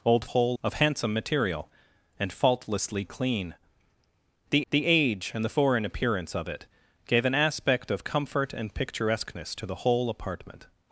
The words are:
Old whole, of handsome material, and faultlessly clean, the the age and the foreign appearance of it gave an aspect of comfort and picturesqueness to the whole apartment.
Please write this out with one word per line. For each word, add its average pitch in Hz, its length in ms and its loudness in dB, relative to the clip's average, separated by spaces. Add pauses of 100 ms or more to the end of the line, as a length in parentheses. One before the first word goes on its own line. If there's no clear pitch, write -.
Old 117 220 6
whole, 123 380 2
of 110 120 -2
handsome 147 380 2
material, 104 560 -2 (480)
and 101 140 -2
faultlessly 107 720 0
clean, 104 520 -4 (960)
the 143 200 2
the 147 140 2
age 143 480 2
and 110 120 -2
the 110 100 -2
foreign 131 320 2
appearance 101 500 -2
of 85 140 -4
it 76 180 -10 (400)
gave 120 200 4
an 131 80 2
aspect 143 560 0
of 101 140 0
comfort 139 500 -2
and 113 200 -6
picturesqueness 110 840 -2
to - 100 -8
the 92 100 -6
whole 123 320 2
apartment. - 600 -8 (240)